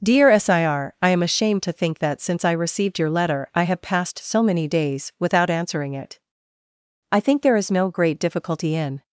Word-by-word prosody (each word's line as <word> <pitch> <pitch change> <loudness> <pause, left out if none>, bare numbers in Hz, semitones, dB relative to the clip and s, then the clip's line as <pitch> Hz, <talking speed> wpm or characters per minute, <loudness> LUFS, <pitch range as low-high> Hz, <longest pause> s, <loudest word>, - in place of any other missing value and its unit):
'DEAR 270 +6 +7
S 210 -1 +4
I 170 -3 +4
R, 145 -3 -3
'I 180 - +4
am 180 -1 +3
ashamed 195 +4 +1
to 175 - -3
think 160 -1 -3
that 150 -3 -2
since 175 -2 -4
I 170 -2 +3
received 170 +4 -2
your 160 -2 0
letter 160 -5 -1
I 170 - +2
have 180 0 -2
passed 180 -2 -2
so 220 - -1
many 175 -8 +1
days 145 -3 -3
without 175 0 +2
answering 165 -4 -3
it. 135 -1 -12 0.9
'I 205 - +4
think 275 +6 +1
there 260 -5 +5
is 200 - -2
no 190 -1 +1
great 170 -4 0
difficulty 170 -2 -3
in 140 -4 -5
175 Hz, 210 wpm, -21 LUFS, 160-190 Hz, 0.9 s, DEAR